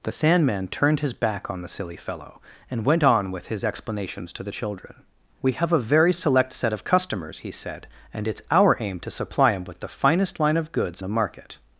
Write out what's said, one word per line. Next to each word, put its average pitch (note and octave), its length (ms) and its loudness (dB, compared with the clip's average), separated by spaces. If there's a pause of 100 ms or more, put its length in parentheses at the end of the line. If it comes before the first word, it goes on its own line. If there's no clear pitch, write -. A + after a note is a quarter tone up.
The A2 80 -2
Sandman C#3+ 560 2
turned D3 340 2
his C3+ 120 -2
back G#2+ 360 -2
on F#2 120 -6
the F2 60 -10
silly F2 280 -8
fellow, - 460 -10 (300)
and A2+ 140 -4
went D3+ 180 2
on A2 280 4
with F#2 160 -8
his G#2 160 -4
explanations G2+ 720 -6
to - 100 -10
the G2+ 80 -6
children: G#2 440 -8 (480)
"We C3 120 2
have E3 180 0
a E3 60 4
very D3+ 360 4
select C3 400 2
set A2+ 180 0
of G#2+ 140 -6
customers," F2+ 540 0
he G2 120 -8
said, D#2+ 340 -6 (280)
"and G#2+ 120 -4
it's G#2+ 240 -4
our F3 300 6
aim G2 200 -2
to - 100 -8
supply A#2+ 440 2
'em F#2 120 -4
with F#2 160 -12
the G2+ 60 -8
finest F3 520 0
line D3+ 160 4
of D#3+ 160 -2
goods F#2 300 -2
the F#2 80 -4
market. - 480 -4 (240)